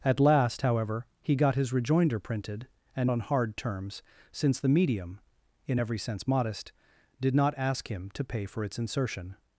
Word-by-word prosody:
At 130 -1 +2
last, 140 -4 +5
however, 115 -2 0 0.2
he 150 - +2
got 135 -1 +4
his 135 -2 0
rejoinder 140 +1 +3
printed, 105 +3 -7 0.3
and 125 -1 +1
on 120 -1 0
hard 120 -4 -1
terms, 100 -3 -6 0.3
since 140 -4 +1
the 135 - 0
medium, 110 - +2 0.5
in 125 -2 0
every 120 -2 -1
sense 110 +1 -6
modest, 125 -6 -1 0.5
did 135 0 +1
not 145 +1 +4
ask 135 -2 -2
him 95 -2 -7
to 140 - -4
pay 115 -5 -5
for 110 +3 -7
its 105 +1 -6
insertion. 110 -5 -3
120 Hz, 175 wpm, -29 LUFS, 110-135 Hz, 0.5 s, last